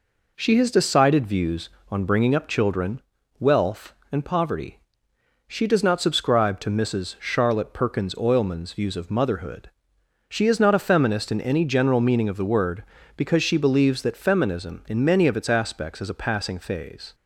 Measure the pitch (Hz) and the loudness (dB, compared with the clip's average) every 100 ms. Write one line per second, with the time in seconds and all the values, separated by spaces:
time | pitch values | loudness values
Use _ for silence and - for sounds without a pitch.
0 | _ _ _ - - 226 247 202 - 143 | _ _ _ -6 2 2 4 2 2 4
1 | 135 151 107 98 85 82 - _ _ 98 | 6 4 2 0 0 -2 -8 _ _ -4
2 | 95 104 120 147 - - 101 92 90 127 | 0 2 2 0 -2 0 0 0 -4 -6
3 | _ _ _ _ 127 143 90 107 - _ | _ _ _ _ 2 2 2 -4 -18 _
4 | _ 143 147 175 165 82 - - _ _ | _ -6 -2 -4 -2 -4 -8 -14 _ _
5 | _ _ _ _ _ - 220 220 190 175 | _ _ _ _ _ -6 0 2 2 2
6 | 165 151 - 120 107 98 107 107 107 101 | 0 0 2 2 2 -2 -4 -2 -2 -4
7 | 90 - - - 120 107 - - 120 - | -8 -12 -6 0 0 0 -4 -4 -2 -2
8 | 95 - 117 127 101 85 87 - 104 90 | -4 -2 0 2 0 -4 -8 -6 -6 -6
9 | 85 107 131 92 82 - - _ _ _ | -4 -2 0 -2 -6 -14 -20 _ _ _
10 | _ _ _ - 220 220 208 208 - 175 | _ _ _ -2 0 4 4 2 2 2
11 | 123 104 - 107 127 147 160 127 135 127 | 4 0 -2 -4 0 0 0 2 2 2
12 | 120 120 107 98 98 113 90 90 - - | 2 2 0 -2 0 0 0 -4 -14 -20
13 | - - 143 165 156 165 143 135 135 127 | -20 -8 0 0 0 0 2 2 2 0
14 | 120 - - 190 120 87 87 85 - 110 | -4 -2 0 0 0 -4 -8 -14 -6 0
15 | 143 190 160 107 - 117 110 - 78 - | 2 4 4 2 0 0 -2 -8 -10 -8
16 | 98 - - 107 - 90 - 90 71 - | -10 -6 -4 -4 -4 -8 -6 -8 -8 -16
17 | - _ | -20 _